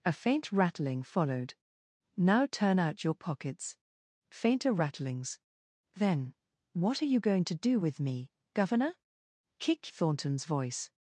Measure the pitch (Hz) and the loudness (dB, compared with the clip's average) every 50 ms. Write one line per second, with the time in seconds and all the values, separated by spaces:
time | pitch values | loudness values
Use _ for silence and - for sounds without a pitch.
0 | _ 180 156 - - 233 269 302 - - 202 196 185 175 - - 151 135 131 127 | _ -2 -2 0 0 0 0 0 -2 -2 2 2 2 2 0 -2 -4 -2 -2 -4
1 | 127 - - 190 160 139 131 127 123 131 - _ _ _ _ _ _ _ _ _ | -6 -4 0 0 0 2 0 -2 -4 -6 -10 _ _ _ _ _ _ _ _ _
2 | _ _ _ - 175 185 202 240 277 285 - - 208 196 190 185 170 156 - - | _ _ _ 2 4 4 6 4 2 0 0 0 2 2 4 4 2 0 -2 -2
3 | - 160 156 _ - - 143 - - 139 - - - - - _ _ _ _ _ | -2 -2 -2 _ -4 -6 -6 -4 -6 -8 -8 -8 -12 -14 -14 _ _ _ _ _
4 | _ _ _ _ _ _ - - - 233 254 254 - 269 220 170 160 143 - - | _ _ _ _ _ _ -12 0 0 2 2 2 0 0 2 2 0 -2 -2 -4
5 | 139 131 127 127 127 - - _ _ _ _ _ _ _ _ _ _ _ _ 185 | -6 -4 -4 -6 -8 -10 -12 _ _ _ _ _ _ _ _ _ _ _ _ -2
6 | 208 196 175 139 131 127 - _ _ _ _ _ _ _ _ 175 170 208 269 - | 0 0 2 0 -2 -6 -10 _ _ _ _ _ _ _ _ 0 0 0 0 0
7 | 311 285 262 240 - 220 196 190 170 - 175 156 - 240 262 220 175 156 139 - | 0 2 2 2 2 2 2 2 0 0 -4 -2 0 0 2 2 0 0 -2 -2
8 | 143 135 127 123 123 - _ _ _ _ _ - 196 - 240 233 262 311 370 _ | -4 -4 -4 -6 -10 -12 _ _ _ _ _ -2 0 2 2 0 0 0 -4 _
9 | _ _ _ _ _ _ _ _ _ _ _ _ - - 330 _ - - - - | _ _ _ _ _ _ _ _ _ _ _ _ -2 -2 -2 _ -4 -18 -4 -2
10 | 175 156 151 139 - 139 139 135 - 160 156 139 131 123 123 - - - _ _ | 0 0 0 0 -2 -2 -2 -4 -2 -2 -2 -2 -2 -4 -6 -8 -12 -12 _ _
11 | _ _ | _ _